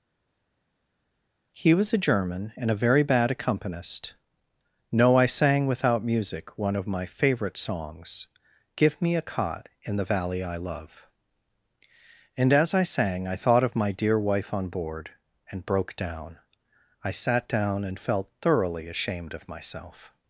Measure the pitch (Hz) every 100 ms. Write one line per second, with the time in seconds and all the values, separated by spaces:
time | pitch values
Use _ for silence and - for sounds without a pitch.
0 | _ _ _ _ _ _ _ _ _ _
1 | _ _ _ _ _ - 170 170 208 214
2 | 165 104 90 90 107 - 117 104 120 139
3 | 143 127 117 - - 101 101 85 - -
4 | - _ _ _ _ _ _ _ _ 117
5 | 123 127 127 - 147 139 135 123 127 117
6 | 117 117 104 80 - - 101 101 98 92
7 | 90 - 143 120 101 - - 87 78 80
8 | - - - _ _ _ _ - 151 -
9 | 175 170 - - 92 85 - _ - 101
10 | 95 101 90 92 92 85 87 80 78 -
11 | _ _ _ _ _ _ _ _ _ _
12 | - - _ - 127 143 165 190 180 -
13 | 104 92 92 92 127 120 127 120 104 95
14 | 107 110 104 101 - 98 92 92 80 80
15 | 80 _ _ _ - 95 - 98 92 -
16 | 90 80 80 82 _ _ _ _ _ _
17 | 98 - - 120 - 113 104 98 101 95
18 | - 101 95 _ 165 139 90 85 82 85
19 | - 87 82 78 - 80 - - 82 -
20 | - _